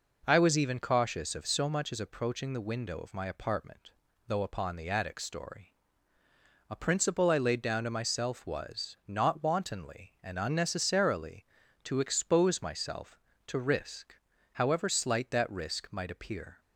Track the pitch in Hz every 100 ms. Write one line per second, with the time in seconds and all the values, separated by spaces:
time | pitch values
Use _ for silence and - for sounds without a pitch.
0 | _ _ - 160 170 151 135 127 - 123
1 | 117 - - 80 - - 143 151 143 113
2 | 101 - 120 123 135 127 104 120 120 80
3 | 82 95 95 - - 104 - - - _
4 | _ _ - 104 95 - 92 85 82 104
5 | 87 - - - - 101 95 _ _ _
6 | _ _ _ _ _ _ _ 110 - 190
7 | - 185 180 156 123 120 117 110 117 113
8 | 113 - 120 123 - 73 - - - -
9 | - 101 131 156 156 175 185 101 71 71
10 | 98 _ - 90 107 160 170 - - 185
11 | 190 92 80 92 _ _ _ _ - 135
12 | 135 - - 170 180 175 80 78 - -
13 | - _ _ _ - 135 127 139 - -
14 | - - _ _ _ - 127 165 196 -
15 | 131 117 127 120 120 95 78 - - 98
16 | 90 - - 98 - - _